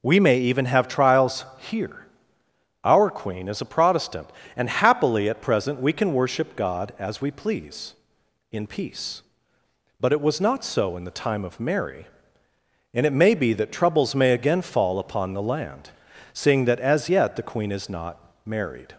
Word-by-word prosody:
"We 185 - +6
may 130 -10 +6
even 130 +2 +1
have 130 0 +3
trials 130 -1 +4
here. 220 +10 -7 0.8
Our 205 -1 +6
Queen 90 -1 -9
is 105 0 -6
a - - -5
Protestant, 165 -1 +1 0.3
and 125 0 -3
happily 130 - +4
at 110 -1 -5
present 130 +7 -1
we 145 +4 +2
can 190 -5 -1
worship 130 +5 -1
God 90 -1 -4
as 105 +3 -7
we 140 - -2
please, 200 +9 -7 0.6
in 105 -1 -7
peace; - - -8 0.8
but 125 - +1
it 150 0 +2
was 150 +3 0
not 240 +7 +1
so 90 -2 -2
in 90 - -12
the 90 - -11
time 105 -4 -5
of 90 - -14
Mary, - - -4 0.9
and 120 - +2
it 150 - +2
may 180 +11 +6
be 120 - +1
that 110 0 -4
troubles 155 -6 +2
may 130 -2 +5
again 145 +9 +1
fall 95 - -1
upon 95 0 -5
the 100 - -5
land, 105 - -6 0.4
seeing 135 -3 +3
that 120 0 +2
as 150 +5 +1
yet 190 +2 +3
the 115 - -6
Queen 105 -4 -6
is 100 0 -7
not 85 0 -9 0.3
married. 110 -2 -7
130 Hz, 175 wpm, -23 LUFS, 105-150 Hz, 0.9 s, We